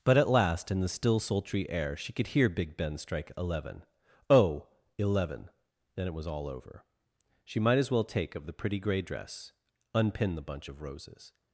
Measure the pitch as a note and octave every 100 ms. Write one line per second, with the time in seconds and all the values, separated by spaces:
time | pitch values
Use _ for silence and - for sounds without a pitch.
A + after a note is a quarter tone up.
0 | - C3 C#3+ B2 F#2 E2+ - F#2+ F#2 -
1 | A#2+ A2 - G2 - G2 F2 E2+ D2 D2+
2 | - - A#2 D3 A#2+ E2+ E2 - D#2+ D2+
3 | - D#2+ - - F2+ E2 C#2+ - - _
4 | _ _ _ C#3 F#2 D2 - _ _ -
5 | G#2 G2 E2+ B1 G1+ _ _ _ _ -
6 | F#2 D#2+ D#2+ D2+ D2 C2 - - _ _
7 | _ _ _ _ - A2+ A2 C3 C3 A#2+
8 | G#2 G#2 D#2+ E2 D2+ - G#2+ G2+ G#2 F#2+
9 | F2 G#1 - - - _ _ _ _ A2+
10 | G#2+ - G2+ D#2+ C#2+ C#2+ - C#2 D2 C#2+
11 | - G1+ - _ _